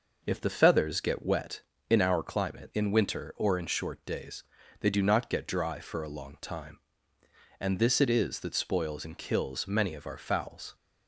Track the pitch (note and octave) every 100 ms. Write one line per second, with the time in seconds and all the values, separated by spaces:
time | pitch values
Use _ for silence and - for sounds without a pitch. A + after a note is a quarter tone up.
0 | _ _ - G2 G2+ - E3 C3 D#2 D#2
1 | - - F#2 F#2+ - - _ _ _ A2+
2 | F#2 F2+ - G#2+ F2+ - - - G#2 G#2+
3 | G2 D2+ D2+ - G#2+ F2+ E2 - F2 C#2+
4 | - D#2 - - _ _ - - A2 G2+
5 | G2 A2 - E2 D#2 F2+ E2 D2+ - E2
6 | D#2 D2+ C#2 C#2+ - E2 D2 D2 _ _
7 | _ _ _ _ - _ F#2+ F#2 A#2 -
8 | C3 A#2+ F2 - E2+ - - F#2 D#2 D2+
9 | D#2+ E2+ - G#2+ D2 C2 - G#2 G2 D#2
10 | D2 C2+ - F#2+ - - - - _ _